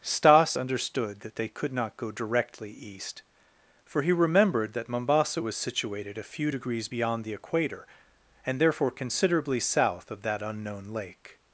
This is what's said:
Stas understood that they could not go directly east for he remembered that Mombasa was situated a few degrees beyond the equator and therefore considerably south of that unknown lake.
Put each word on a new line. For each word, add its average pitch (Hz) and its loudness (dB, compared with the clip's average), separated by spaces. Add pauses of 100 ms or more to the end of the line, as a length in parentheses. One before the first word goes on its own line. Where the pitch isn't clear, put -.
Stas - 6
understood 123 -2
that 110 -12
they 110 -4
could 131 -4
not 117 -4
go 110 -6
directly 110 -2
east - -14 (640)
for 147 -2
he 170 2
remembered 165 4
that 117 -4
Mombasa 127 0
was 110 -4
situated 101 -6
a 110 -8
few 151 -4
degrees 120 -4
beyond 117 -2
the 107 -6
equator 139 -4 (580)
and 131 -2
therefore 151 4
considerably 143 0
south 107 0
of 101 -10
that 107 -2
unknown 104 -6
lake. 104 -10 (160)